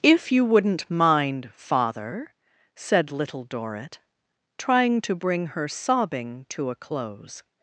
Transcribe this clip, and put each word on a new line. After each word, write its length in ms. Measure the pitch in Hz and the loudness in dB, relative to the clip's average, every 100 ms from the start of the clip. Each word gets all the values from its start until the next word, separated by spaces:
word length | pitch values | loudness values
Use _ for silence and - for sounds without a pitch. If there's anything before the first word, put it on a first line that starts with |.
'If 300 | 285 330 - | 6 6 4
you 140 | 254 | 2
wouldn't 440 | 240 220 202 180 - | 6 4 4 -2 -2
mind, 600 | 170 165 151 139 135 113 | 2 4 4 2 -4 -10
father,' 800 | _ - 135 117 117 107 196 311 _ _ _ _ - | _ -2 0 0 -2 -10 -10 -12 _ _ _ _ -18
said 340 | - 196 147 | 0 2 2
Little 340 | 143 151 135 | -4 -6 -6
Dorrit, 540 | 123 123 113 107 139 - _ _ _ _ _ - | -10 -8 -8 -8 -12 -18 _ _ _ _ _ -10
trying 440 | - 254 247 233 | 0 2 4 0
to 140 | - | -2
bring 320 | 175 180 175 170 | -4 -2 -2 -4
her 180 | 165 147 | -6 -6
sobbing 800 | - - 254 202 135 120 123 135 | -6 0 0 0 -4 -8 -12 -12
to 200 | - 131 | -6 -6
a 60 | 123 | -6
close. 680 | - 147 117 104 - - _ _ | -8 -6 -6 -10 -18 -20 _ _